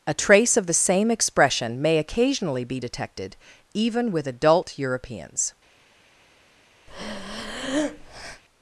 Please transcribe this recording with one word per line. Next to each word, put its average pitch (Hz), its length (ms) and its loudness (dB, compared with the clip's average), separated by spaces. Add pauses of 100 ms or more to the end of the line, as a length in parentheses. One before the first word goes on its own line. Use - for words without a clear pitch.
A 147 80 -2
trace 220 420 6
of 202 80 2
the 170 80 -2
same 202 380 2
expression 131 680 2
may 156 200 2
occasionally 180 640 0
be 131 160 -6
detected 107 580 -8 (400)
even 226 380 -2
with 147 160 -2
adult 156 500 2
Europeans. 127 760 -6 (3000)